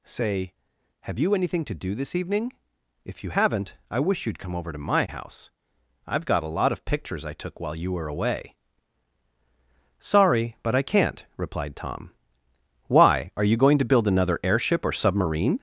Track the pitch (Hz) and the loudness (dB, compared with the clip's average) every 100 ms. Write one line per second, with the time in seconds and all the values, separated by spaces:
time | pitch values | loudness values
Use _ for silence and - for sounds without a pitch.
0 | - - 110 98 92 _ _ _ _ _ | -10 -4 -2 -2 -6 _ _ _ _ _
1 | - 92 175 196 180 175 147 82 92 107 | -8 -2 0 2 0 -2 -4 -6 -4 -4
2 | 139 175 175 208 233 _ _ _ _ _ | -4 -4 -2 -2 -4 _ _ _ _ _
3 | - - 90 185 214 110 98 - _ 120 | -14 -10 -6 -2 0 0 -4 -12 _ -2
4 | 160 196 120 87 90 87 85 73 73 151 | 0 -2 -4 -6 -6 -4 -6 -8 -2 -2
5 | 113 67 - - - _ _ _ _ _ | -2 -6 -12 -14 -16 _ _ _ _ _
6 | - 147 - 92 78 85 127 107 - 151 | -6 -6 0 -2 0 0 0 -2 -2 -4
7 | - 80 76 - 87 - 80 80 90 90 | -4 -8 -8 -8 -10 -8 -8 -4 -4 -4
8 | 78 76 117 78 - _ _ _ _ _ | -4 -4 -4 -4 -10 _ _ _ _ _
9 | _ _ _ _ _ _ _ _ _ _ | _ _ _ _ _ _ _ _ _ _
10 | - 202 190 120 117 - 113 127 139 208 | 2 4 6 4 0 -4 0 0 2 2
11 | 98 - - - 85 - 73 69 69 - | 2 -2 -16 -8 -4 -4 -6 -6 -8 -8
12 | 87 _ _ _ _ _ _ _ _ 131 | -12 _ _ _ _ _ _ _ _ 6
13 | 147 71 78 - 104 113 139 143 120 127 | 6 6 -2 0 2 4 6 4 4 4
14 | 107 95 90 87 92 113 - 170 82 - | 4 2 2 0 0 0 0 0 0 2
15 | 104 98 85 78 104 226 | 2 2 0 2 0 0